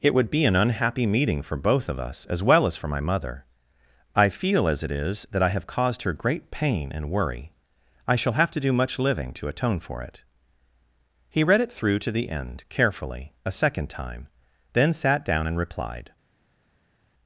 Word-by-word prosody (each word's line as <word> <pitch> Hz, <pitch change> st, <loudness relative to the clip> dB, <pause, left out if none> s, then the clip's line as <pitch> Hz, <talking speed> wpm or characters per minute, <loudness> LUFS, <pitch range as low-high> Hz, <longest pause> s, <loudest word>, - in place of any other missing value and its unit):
"It 145 Hz, -, +4 dB
would 125 Hz, -4 st, +3 dB
be 150 Hz, +1 st, +3 dB
an 95 Hz, -, +4 dB
unhappy 115 Hz, +4 st, +2 dB
meeting 110 Hz, -, +1 dB
for 75 Hz, +1 st, -6 dB
both 130 Hz, -, +2 dB
of 65 Hz, -, -5 dB
us, 65 Hz, 0 st, -6 dB
as 90 Hz, 0 st, -3 dB
well -, -, +7 dB
as -, -, 0 dB
for -, -, -7 dB
my 75 Hz, -1 st, -3 dB
mother. 70 Hz, -6 st, -4 dB, 0.7 s
I 105 Hz, -1 st, +7 dB
feel, 190 Hz, -, +1 dB
as 75 Hz, -3 st, +1 dB
it -, -, -5 dB
is, 80 Hz, +9 st, -2 dB
that 95 Hz, -2 st, +1 dB
I 90 Hz, -, +4 dB
have 100 Hz, +2 st, -4 dB
caused 125 Hz, -2 st, -1 dB
her 90 Hz, -, -1 dB
great 75 Hz, -, -3 dB
pain 105 Hz, -, -2 dB
and 75 Hz, -1 st, -7 dB
worry. 80 Hz, -7 st, -3 dB, 0.6 s
I 125 Hz, -, +4 dB
shall 125 Hz, 0 st, +1 dB
have 165 Hz, +7 st, +3 dB
to -, -, -3 dB
do 135 Hz, -2 st, +1 dB
much 130 Hz, +1 st, +1 dB
living 130 Hz, -, 0 dB
to 75 Hz, -, -7 dB
atone 110 Hz, -, -2 dB
for 60 Hz, -5 st, -10 dB
it." 65 Hz, -, -14 dB, 1.1 s
He 155 Hz, 0 st, +2 dB
read 200 Hz, +6 st, +6 dB
it 240 Hz, 0 st, -3 dB
through 105 Hz, -, 0 dB
to 115 Hz, -, -3 dB
the 115 Hz, +2 st, -2 dB
end, 65 Hz, -5 st, -8 dB
carefully, 65 Hz, +3 st, -1 dB
a -, -, -2 dB
second -, -, 0 dB
time, -, -, -11 dB, 0.5 s
then 135 Hz, +7 st, +5 dB
sat 145 Hz, -3 st, +2 dB
down 80 Hz, -4 st, 0 dB
and 85 Hz, +1 st, -3 dB
replied. 65 Hz, -8 st, -6 dB
100 Hz, 200 wpm, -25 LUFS, -, 1.1 s, well